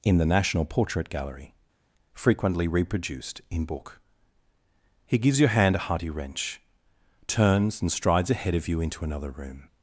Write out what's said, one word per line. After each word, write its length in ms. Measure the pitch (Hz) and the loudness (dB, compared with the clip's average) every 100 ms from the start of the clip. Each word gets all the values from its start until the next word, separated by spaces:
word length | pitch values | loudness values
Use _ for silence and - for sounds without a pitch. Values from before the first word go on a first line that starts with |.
in 140 | 110 90 | 4 4
the 80 | |
National 400 | 80 92 92 85 | 4 2 2 -2
Portrait 440 | 80 - 107 87 80 | -2 -2 -2 -4 -6
Gallery, 440 | 76 69 67 - _ _ _ _ _ _ | -8 -8 -12 -18 _ _ _ _ _ _
frequently 560 | - 127 110 101 87 85 | 0 2 2 0 0 0
reproduced 760 | 85 87 101 - 64 - - _ | 0 0 -4 -6 -10 -12 -16 _
in 160 | 82 80 | -6 -4
book. 340 | 76 - - _ _ _ _ _ _ _ _ _ _ _ | -8 -12 -20 _ _ _ _ _ _ _ _ _ _ _
He 120 | 123 | 2
gives 220 | 131 139 | 2 4
your 100 | 143 | 4
hand 260 | 110 98 92 | 6 4 2
a 40 | |
hearty 300 | - 82 82 | -2 -4 -4
wrench, 540 | 76 69 67 - - _ _ _ _ _ _ - | -8 -8 -8 -10 -12 _ _ _ _ _ _ -6
turns 560 | - 104 98 104 - | 2 4 4 2 0
and 100 | 85 | -4
strides 380 | - 95 87 90 | 0 2 2 2
ahead 240 | 92 95 | -2 0
of 140 | 85 80 | -2 0
you 120 | 82 | -2
into 240 | 80 - | -2 -4
another 260 | 80 73 69 | -6 -6 -8
room. 380 | 67 69 67 65 _ | -10 -14 -14 -20 _